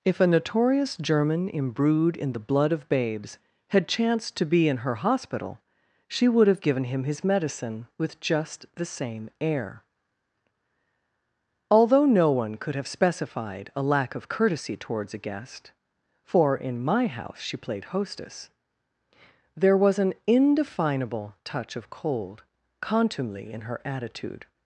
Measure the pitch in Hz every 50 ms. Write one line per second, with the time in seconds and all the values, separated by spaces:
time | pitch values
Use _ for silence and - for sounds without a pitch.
0 | _ 185 180 - 190 180 170 165 165 - - 220 233 254 269 277 285 269 - -
1 | 151 165 156 147 147 151 160 170 180 196 - 151 135 127 110 - 143 151 156 156
2 | 160 170 165 - - 135 117 113 107 - 135 143 147 151 165 156 - _ 143 131
3 | 123 113 110 104 104 107 - _ _ _ _ _ _ _ - 196 165 - - -
4 | 226 226 233 226 - - _ - 175 147 165 175 160 151 135 120 117 131 117 107
5 | 139 208 262 254 - _ - 113 - 95 95 _ _ _ _ _ _ _ _ _
6 | _ _ - - 247 247 226 233 214 196 190 - - 151 131 131 131 123 131 135
7 | 127 143 147 - - 190 196 196 165 143 - - 135 113 110 110 117 _ _ -
8 | 160 156 - _ - - 165 151 156 - - - - _ _ - 175 - - -
9 | 143 120 113 110 110 - _ _ 151 160 156 139 110 98 117 110 _ _ _ _
10 | _ _ _ _ _ _ _ _ _ _ _ _ _ _ _ _ _ _ _ _
11 | _ _ _ _ _ _ _ _ _ _ _ _ _ _ 208 220 233 214 262 277
12 | 294 285 233 190 165 151 139 127 113 107 107 110 - 156 139 139 131 - - _
13 | 190 180 160 - 151 - - 127 113 104 95 98 104 - _ 139 135 139 147 143
14 | 131 120 - 117 - _ - - 220 220 165 139 - - 107 98 - - 120 110
15 | 104 - - 104 - 107 98 101 120 - - - _ - _ _ _ _ _ _
16 | _ _ _ _ _ _ - 185 156 139 135 - - 131 123 117 120 143 190 240
17 | 254 190 123 120 - - - - - - - - - - 110 101 95 - - 196
18 | 202 - - - 95 - - - - _ _ _ _ _ _ _ _ _ _ _
19 | _ _ _ _ - _ _ _ _ _ _ 156 180 196 196 190 196 202 190 202
20 | 196 190 - _ _ - 233 254 277 285 294 311 294 - - - 165 151 139 131
21 | 131 110 120 110 104 104 - _ _ - - 139 110 - - 120 107 _ - -
22 | - 160 135 113 101 90 104 107 _ _ _ _ _ _ _ _ - - 214 226
23 | 226 220 - - 131 110 98 98 110 107 113 110 107 117 120 - _ 143 135 135
24 | 120 110 _ - - 98 95 - - _ _ _ _